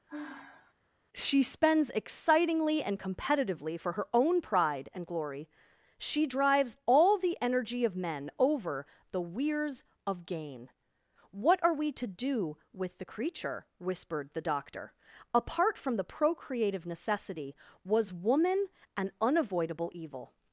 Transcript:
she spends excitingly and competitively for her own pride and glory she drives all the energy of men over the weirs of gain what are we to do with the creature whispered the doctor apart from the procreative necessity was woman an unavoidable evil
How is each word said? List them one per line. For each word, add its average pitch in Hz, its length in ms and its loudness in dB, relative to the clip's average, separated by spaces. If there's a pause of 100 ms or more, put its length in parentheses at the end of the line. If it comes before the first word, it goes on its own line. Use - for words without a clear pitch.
(1120)
she - 280 2
spends 311 480 2
excitingly 311 920 2
and 196 160 -4
competitively 185 800 -2
for 170 140 -4
her 208 200 -4
own 320 280 4
pride 151 520 0
and 175 120 -6
glory 151 440 -4 (480)
she - 280 0
drives 277 520 2 (100)
all 339 320 6
the 349 200 0
energy 247 460 0
of 180 100 0
men 156 420 -4
over 196 480 0 (260)
the 185 100 -2
weirs 294 640 -2 (240)
of 180 180 -4
gain 147 440 -8 (600)
what 269 320 2
are 339 120 4
we 302 160 -2
to - 160 -6
do 202 520 -2 (140)
with 185 260 -6
the 180 80 -10
creature 160 580 -6 (140)
whispered 170 560 -6
the 165 60 -2
doctor 143 520 -6 (400)
apart - 460 2
from 247 180 -2
the 190 60 -2
procreative 233 840 0
necessity 170 680 -4 (280)
was 208 300 0
woman 320 540 2 (280)
an 196 240 -2
unavoidable 185 760 0
evil 139 400 -12 (180)